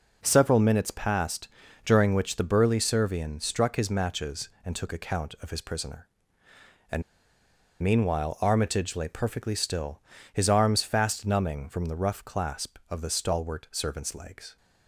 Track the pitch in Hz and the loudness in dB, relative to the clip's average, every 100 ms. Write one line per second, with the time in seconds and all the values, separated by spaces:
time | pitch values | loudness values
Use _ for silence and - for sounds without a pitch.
0 | _ _ - 139 135 120 107 107 - - | _ _ 4 6 8 6 6 4 0 -4
1 | 107 101 82 - - - - - - 107 | -2 0 -2 -6 -12 -20 -20 -14 4 6
2 | 101 95 95 - 87 101 117 113 - 113 | 6 2 0 -4 0 4 4 2 0 0
3 | 104 90 78 76 - - 120 - 101 101 | 0 -2 -4 -6 -6 0 0 0 -2 0
4 | 90 - 76 69 - _ 90 85 92 85 | -2 -4 -8 -8 -12 _ -8 -6 -6 -8
5 | - 90 73 - - 90 - 82 69 78 | -4 -4 -4 -10 -10 -10 -8 -8 -8 -12
6 | - _ _ _ _ - - _ _ - | -18 _ _ _ _ -20 -20 _ _ -6
7 | - _ _ _ _ _ _ _ 85 113 | -6 _ _ _ _ _ _ _ 2 4
8 | 98 80 76 - 98 110 104 101 90 87 | 2 0 -2 0 2 4 2 -2 -2 -6
9 | 80 - 117 113 - 104 - 87 73 76 | -8 -4 -4 -4 -6 -4 -2 -4 -4 -10
10 | _ - - - 98 104 110 107 - 110 | _ -20 -8 0 4 6 6 2 0 0
11 | 107 - 104 101 90 73 69 90 85 80 | 0 -2 0 0 0 -4 -8 -6 -4 -2
12 | 95 - - 101 80 69 - - _ 85 | -2 -2 -6 -4 -4 -6 -12 -14 _ -8
13 | 80 - - 82 82 80 - - 78 76 | -4 -4 -2 -2 -2 -8 -8 -6 -6 -6
14 | 76 - - - - _ _ _ | -10 -10 -16 -16 -20 _ _ _